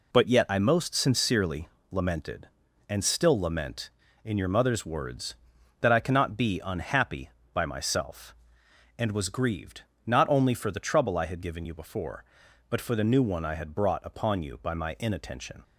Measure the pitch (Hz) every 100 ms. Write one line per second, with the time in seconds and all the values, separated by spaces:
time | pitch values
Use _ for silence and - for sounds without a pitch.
0 | _ 127 104 120 - 98 104 170 - -
1 | 143 120 - 120 90 73 80 _ _ 95
2 | 90 82 73 57 - _ _ _ - 104
3 | - - 170 120 85 82 69 62 - _
4 | _ _ 110 107 92 101 127 110 82 80
5 | 65 62 - - - _ _ _ 120 117
6 | - 131 135 107 117 90 95 90 - 139
7 | - 71 65 _ _ 87 78 67 - 90
8 | 69 - - - _ _ _ _ _ -
9 | 117 104 95 - 127 90 - - _ _
10 | - 123 156 139 131 120 107 95 - 156
11 | 123 87 82 87 90 82 82 80 - 113
12 | 76 - _ _ - _ _ 117 - 113
13 | 107 135 117 87 80 78 80 78 101 82
14 | - - 110 98 73 58 85 82 80 -
15 | 113 90 - 76 - - -